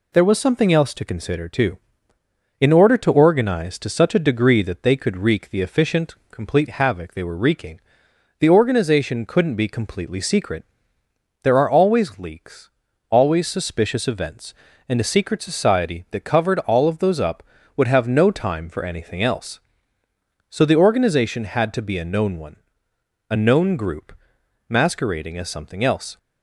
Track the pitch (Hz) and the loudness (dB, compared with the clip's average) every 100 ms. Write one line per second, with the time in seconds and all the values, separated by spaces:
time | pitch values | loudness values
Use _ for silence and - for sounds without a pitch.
0 | _ 175 180 214 269 247 208 156 143 - | _ 2 2 2 0 2 2 4 2 -4
1 | - 87 - 85 85 - 104 71 _ _ | -8 -8 -6 -8 -6 -2 -2 -4 _ _
2 | _ _ _ _ _ _ 139 160 208 247 | _ _ _ _ _ _ 4 6 6 4
3 | - 143 160 151 104 85 87 - 110 - | 2 4 4 4 -2 -4 -6 -10 -10 0
4 | 170 214 151 120 123 117 92 87 127 135 | 2 2 0 2 4 4 2 -2 0 0
5 | 123 92 110 107 - 98 90 - 156 165 | -2 -2 0 0 -2 -6 -2 -2 0 -2
6 | 165 - _ - 104 147 143 - 135 87 | -6 -14 _ -14 -2 0 0 -2 -2 -2
7 | 85 - 87 85 131 165 90 82 _ _ | -10 -8 -8 0 0 -2 -8 -18 _ _
8 | _ _ _ _ 156 185 240 254 156 151 | _ _ _ _ 4 6 4 0 2 0
9 | 131 120 107 175 170 107 107 - 110 - | 0 -6 -2 -2 0 -2 -4 -4 -8 -8
10 | 87 92 - 202 - 80 _ _ _ _ | -8 -6 -2 -2 -2 -12 _ _ _ _
11 | _ _ _ _ - 131 139 143 196 233 | _ _ _ _ 2 2 4 4 4 2
12 | 180 95 87 78 - - - _ _ _ | -2 -8 -14 -14 -20 -20 -20 _ _ _
13 | _ 117 139 170 165 95 - - 107 117 | _ 4 4 2 -2 -8 -8 -4 -2 -2
14 | - 107 82 - - _ _ _ - 120 | -4 -6 -8 -10 -20 _ _ _ -4 -2
15 | 107 202 - 214 - - 117 92 85 85 | 0 0 0 -8 -8 -2 2 2 0 -8
16 | - 104 - 156 170 180 - 117 156 160 | -10 -12 -2 0 0 -4 0 2 0 0
17 | 190 160 87 - _ _ _ - 120 131 | -2 0 -4 -6 _ _ _ -2 2 2
18 | 120 131 190 - 101 80 82 - 90 85 | 2 2 2 0 -6 -6 -8 -8 -8 -10
19 | - 87 123 104 - - _ _ _ _ | -10 -4 -4 -4 -10 -20 _ _ _ _
20 | _ _ _ _ _ - 151 156 196 233 | _ _ _ _ _ -2 2 4 4 4
21 | 247 147 110 123 107 123 110 123 104 92 | 0 0 -2 -4 -6 -4 -4 -4 -6 -6
22 | 82 101 104 85 76 - _ _ _ _ | -4 -2 -2 -4 -14 -20 _ _ _ _
23 | _ _ _ 107 110 139 190 165 98 76 | _ _ _ 0 4 4 2 -2 -4 -8
24 | - - _ _ _ _ _ 117 165 - | -14 -20 _ _ _ _ _ 0 0 -2
25 | 117 80 80 85 87 85 78 92 127 95 | -4 -4 -8 -10 -10 -10 -12 -4 -2 -2
26 | - - _ _ | -8 -20 _ _